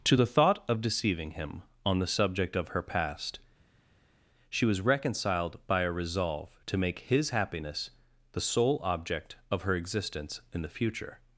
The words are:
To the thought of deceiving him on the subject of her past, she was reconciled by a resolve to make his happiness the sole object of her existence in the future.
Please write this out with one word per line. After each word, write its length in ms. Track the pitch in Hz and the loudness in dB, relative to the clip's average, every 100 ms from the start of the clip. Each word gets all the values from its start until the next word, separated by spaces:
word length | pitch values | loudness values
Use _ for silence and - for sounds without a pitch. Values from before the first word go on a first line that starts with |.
To 120 | - 127 | 6 6
the 100 | 117 | 6
thought 380 | - 160 202 - | 6 6 4 0
of 120 | 113 | 0
deceiving 520 | 113 - 107 85 78 | 0 0 0 0 -4
him 300 | 78 78 82 - _ | -6 -8 -8 -14 _
on 160 | 98 92 | 0 2
the 60 | 90 | 2
subject 500 | - 98 92 90 92 | 2 0 2 0 -2
of 140 | 82 | -2
her 120 | 90 | -4
past, 560 | - 90 78 73 - - - _ _ _ _ _ _ _ _ _ _ | -2 -2 -2 -4 -10 -12 -20 _ _ _ _ _ _ _ _ _ _
she 160 | - 117 | 0 2
was 160 | 95 | 4
reconciled 840 | 104 139 139 110 104 90 85 - - | 2 2 0 -2 0 0 0 -6 0
by 160 | 92 | 2
a 100 | 90 | 2
resolve 680 | 87 85 90 87 76 73 _ - | 0 -2 0 -2 -4 -8 _ -4
to 120 | 95 | 0
make 220 | 90 85 | 0 -2
his 300 | - 135 151 | 0 0 2
happiness 640 | 117 95 82 76 73 - - _ _ _ | -2 -2 -4 -6 -8 -10 -14 _ _ _
the 100 | - | -6
sole 380 | - - 120 147 | -2 2 2 2
object 540 | 92 85 82 80 - - _ | 0 -2 -2 -6 -6 -20 _
of 100 | 95 | -2
her 140 | 95 90 | 0 -2
existence 680 | 85 110 - 78 76 - - | 0 -4 -4 -8 -8 -12 -8
in 120 | 87 | -6
the 100 | 78 | -6
future. 460 | - 113 - - - _ | -2 -2 -2 -12 -14 _